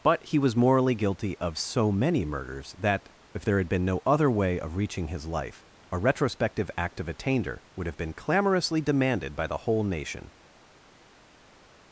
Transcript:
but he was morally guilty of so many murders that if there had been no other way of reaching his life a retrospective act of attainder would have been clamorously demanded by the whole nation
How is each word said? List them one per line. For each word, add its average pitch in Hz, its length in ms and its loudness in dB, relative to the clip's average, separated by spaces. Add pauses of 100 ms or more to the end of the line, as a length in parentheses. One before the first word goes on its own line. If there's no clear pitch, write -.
but 160 200 2
he - 160 2
was 135 160 4
morally 127 400 6
guilty 98 440 0
of 85 180 -4
so 107 340 0
many 113 340 2
murders 67 520 -8
that 98 320 -2 (240)
if - 120 -8
there 101 140 4
had 90 100 0
been 92 160 2
no 92 200 0
other 147 260 4
way 92 280 2
of 82 160 -8
reaching 98 340 -4
his 78 160 -6
life 78 380 -6 (280)
a 90 80 -2
retrospective 113 760 0
act 87 220 -4
of 85 80 -6
attainder 85 560 -2 (120)
would 90 120 -4
have 85 100 -6
been 80 160 -6
clamorously 180 680 0
demanded 131 560 0
by 80 120 -2
the 80 100 -4
whole 110 260 0
nation 82 480 -6 (1600)